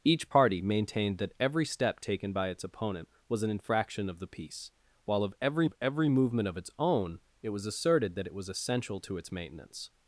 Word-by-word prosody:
Each 160 0 +4
party 120 -10 +6
maintained 105 -1 0
that 100 -2 -3
every 150 +5 +3
step 145 - 0
taken 100 -2 -3
by 95 -1 0
its 90 -1 -7
opponent 95 -2 -6 0.2
was 115 -2 -1
an 110 - +1
infraction 105 -1 -1
of 90 0 -9
the 95 - -9
peace, 80 -3 -11 0.3
while 105 0 +2
of 100 0 -5
every 155 +5 +3
of 155 - +1
every 145 +5 +2
movement 125 -6 +4
of 95 - -5
its 90 - -9
own 125 - +1 0.2
it 110 - -4
was 100 -1 -5
asserted 110 - +2
that 95 -2 -5
it 90 - -11
was 100 -1 -8
essential 100 +3 -2
to 95 - -7
its 85 - -10
maintenance. 85 -3 -10
105 Hz, 210 wpm, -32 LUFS, 95-125 Hz, 0.3 s, party